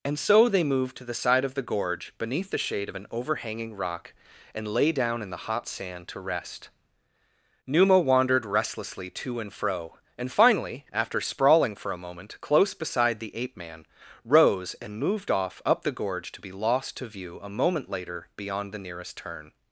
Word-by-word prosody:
And 145 +1 -2
so 215 +8 +7
they 195 -5 +3
moved 130 -3 0
to 125 - -13
the 120 - -5
side 125 +3 +3
of 135 - -4
the 135 - -2
gorge 95 -7 -3
beneath 145 +13 -3
the - - -1
shade 100 0 -2
of - - -7
an 95 - -9
overhanging 115 -3 -4
rock 90 -3 -5 0.4
and 110 -1 -6
lay 120 +9 +3
down 120 -5 -1
in 95 -3 -8
the - - -8
hot - - -3
sand 90 -2 -8
to - - -8
rest. 90 -2 -6 1.0
Numa 185 +7 +6
wandered 130 -4 +4
restlessly 100 -2 -2
to 120 -2 -5
and 105 -3 -7
fro 90 -6 -4 0.2
and 125 +1 -4
finally, 205 - +5
after 115 0 -1
sprawling 135 -6 +4
for - - -6
a - - -5
moment 90 +3 -12
close 155 +7 +4
beside 120 -8 0
the 110 -2 -9
ape 125 +2 -5
man, 80 -3 -12 0.4
rose 115 - +5
and 105 0 -11
moved 205 - -2
off 95 -1 -1
up - - +2
the - - 0
gorge - - -5
to - - -13
be 95 - -10
lost 115 +7 -1
to 130 - -6
view 95 -6 -11
a 100 - -9
moment 155 - 0
later 90 -3 -6
beyond 100 0 -5
the 105 - -6
nearest 90 -2 -9
turn. - - -10
115 Hz, 190 wpm, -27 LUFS, 95-135 Hz, 1.0 s, so